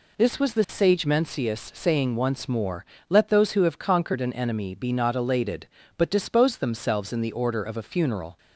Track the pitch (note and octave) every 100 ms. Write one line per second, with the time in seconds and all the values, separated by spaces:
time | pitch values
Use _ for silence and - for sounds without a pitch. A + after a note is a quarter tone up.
0 | _ - A#3 - C#4 A3 G3+ - F#3+ F3+
1 | D3 D3 E3 - A#2 G#2+ - - F3+ D3+
2 | B2+ A#2 C3 C3+ - A#2+ G2 F2 - -
3 | _ G3 G#3+ G#3 G#3+ G3+ F3 - - F3
4 | E3 A#2+ B2+ A#2+ A#2+ A2 F#2+ F#2+ B2 B2
5 | A#2+ B2 B2 B2+ G#2 D#2+ - _ - -
6 | E3+ G3+ - A#3 C4 - B2 A2+ - G#2+
7 | G2+ A#2 A2+ A#2+ A#2+ A2 G2+ A2 - F3
8 | D3+ G2+ E2 - _